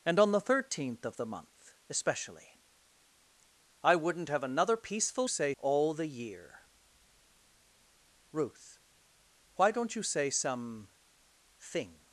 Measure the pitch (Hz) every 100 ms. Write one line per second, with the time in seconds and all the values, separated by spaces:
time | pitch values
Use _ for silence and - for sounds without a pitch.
0 | 165 175 208 202 - 269 254 - 135 117
1 | 117 - 113 95 78 _ - - _ -
2 | - 131 - 80 - - _ _ _ _
3 | _ _ _ _ _ _ _ _ 151 175
4 | 160 170 151 143 131 135 190 226 - 214
5 | - - 254 - 143 139 139 143 156 156
6 | 160 127 117 90 87 - - _ _ _
7 | _ _ _ _ _ _ _ _ _ _
8 | _ _ _ 156 120 - - - _ _
9 | _ _ _ _ _ - 196 233 233 226
10 | 190 160 143 - 143 123 120 113 101 _
11 | _ _ _ _ _ _ - 175 101 82
12 | _